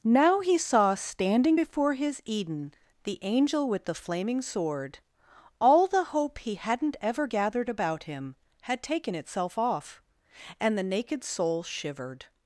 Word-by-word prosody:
Now 285 - +6
he 370 -3 +3
saw 210 -11 +4
standing 225 +12 +2
before 300 -3 +1
his 290 0 -3
Eden 165 -10 -5 0.3
the 200 -2 -6
angel 275 - +2
with 200 -3 -2
the 170 -2 -4
flaming 195 +12 -3
sword. 155 - -5 0.6
All 300 +10 +8
the 380 -1 +2
hope 295 -2 -2
he 220 -4 -6
hadn't 245 +8 -2
ever 240 +8 -1
gathered 235 0 -1
about 165 -9 -2
him 135 -4 -10 0.3
had 250 0 -3
taken 310 - -3
itself 180 +5 -5
off, 240 +2 -2 0.6
and 220 -1 +2
the 190 - -1
naked 235 +10 -3
soul 165 -6 -1
shivered. 135 -6 -8
225 Hz, 150 wpm, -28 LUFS, 180-290 Hz, 0.6 s, All